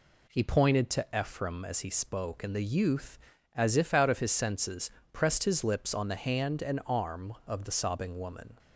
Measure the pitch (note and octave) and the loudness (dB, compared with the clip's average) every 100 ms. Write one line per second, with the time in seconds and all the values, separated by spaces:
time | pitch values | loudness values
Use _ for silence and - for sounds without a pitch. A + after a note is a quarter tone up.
0 | _ _ _ C3 A2+ D3+ C#3 C3+ B2 - | _ _ _ -2 4 6 6 6 2 -2
1 | - G#2+ - - F#2 F2 F#2 F2+ F#2+ - | -2 -4 -4 -4 -6 -4 -4 -4 -2 -2
2 | - G2 F2+ E2 G2+ G2+ G#2 D3 G#3 C3+ | -2 -4 -4 -6 -4 -2 0 0 2 0
3 | - - - _ _ - A#2 B2 E3+ D3+ | -4 -18 -20 _ _ 0 4 4 4 4
4 | C#3 B2 A#2+ - A2 G2+ - F2+ - - | 4 2 0 0 0 -2 -4 -4 -8 -10
5 | _ - D#3 - - F3 A2+ G2+ - G#2 | _ 0 2 2 2 2 2 0 -2 -2
6 | G#2 F#2+ B2 B2+ C#3 D3 C#3 C#3 - A#2+ | -2 -4 -2 -2 0 -2 -2 -4 -2 -2
7 | E2+ E2 F#2+ A2 - G2+ G2+ - G2 F2+ | -2 -6 -10 -12 -8 -6 -2 -2 0 -2
8 | F#2 F2+ F2+ F2 - - _ | -4 -6 -8 -10 -14 -20 _